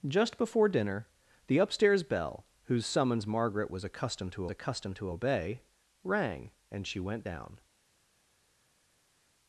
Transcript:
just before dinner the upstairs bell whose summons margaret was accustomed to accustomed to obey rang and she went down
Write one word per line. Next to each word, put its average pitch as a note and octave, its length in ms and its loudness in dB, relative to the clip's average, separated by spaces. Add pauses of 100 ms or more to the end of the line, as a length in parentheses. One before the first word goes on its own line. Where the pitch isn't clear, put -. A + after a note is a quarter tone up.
just F#3+ 340 2
before A3 280 4
dinner G#2+ 420 0 (360)
the C3+ 140 4
upstairs G3+ 420 4
bell F2 460 -4 (160)
whose A#2+ 240 0
summons A#2+ 400 2
margaret G#2+ 420 0
was F2+ 140 -6
accustomed G2 480 -6
to F#2 180 -6
accustomed G2 460 -6
to F#2+ 160 -6
obey G#2+ 540 -2 (420)
rang D3 460 -2 (200)
and G2+ 160 -6
she G2 140 -4
went G#2 240 -4
down D#2 380 -10 (1900)